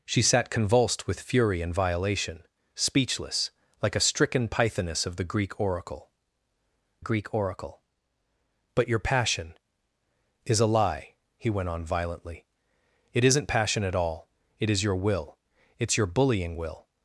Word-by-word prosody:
She 125 - +2
sat 120 +1 +5
convulsed 115 +1 +2
with - - -4
fury 105 -8 +2
and 85 +1 -5
violation, 95 +1 -1 0.3
speechless, 130 -5 +1 0.3
like - - 0
a - - +2
stricken 125 -5 +3
pythoness 105 -8 0
of 90 -2 -7
the 95 - -4
Greek 100 +2 -4
oracle 95 -5 -4 0.9
Greek 110 -3 -4
oracle. 100 -4 -4 0.9
"But 125 -1 +2
your 115 -2 +1
passion 110 -10 0 0.9
is 115 - +3
a 115 - +6
lie," 105 -7 0 0.2
he 115 - -2
went 95 -4 -2
on 85 0 -6
violently. 85 0 -6 0.7
"It 120 - +2
isn't 140 +3 +6
passion 110 -2 +1
at 95 0 -2
all, 85 -2 -2 0.3
it 110 - 0
is 105 -1 +2
your 100 -3 +1
will. 100 0 -2 0.4
It's 115 -1 +1
your 110 - +3
bullying 95 -5 +1
will. 80 -1 -10
100 Hz, 145 wpm, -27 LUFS, 85-115 Hz, 0.9 s, a